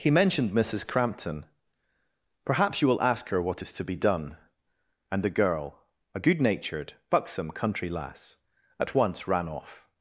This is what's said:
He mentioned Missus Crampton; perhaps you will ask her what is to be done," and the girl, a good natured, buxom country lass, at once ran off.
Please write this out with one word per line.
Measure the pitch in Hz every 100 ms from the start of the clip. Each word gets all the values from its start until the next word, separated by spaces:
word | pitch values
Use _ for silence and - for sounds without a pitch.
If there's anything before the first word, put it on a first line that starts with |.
He | 156
mentioned | 151 196 - 113
Missus | 107 110 104
Crampton; | - 127 120 101 - 76 - _ _ _ _ _ _ _ _ _
perhaps | - 135 202 -
you | 139
will | 123
ask | 123 117 -
her | 95
what | 90 87
is | 95
to | -
be | 87 90
done," | 104 87 73 76 _ _ _ _ _ _ _
and | 98
the | 98 87
girl, | 98 80 73 - _ _ _
a | 98
good | 123 175
natured, | 123 95 - 78 73 - _
buxom | 165 - - 80
country | - 110 101 90
lass, | 85 69 - - - _ _ _ _
at | -
once | 139 107 85 -
ran | 90 85
off. | 76 - - _ _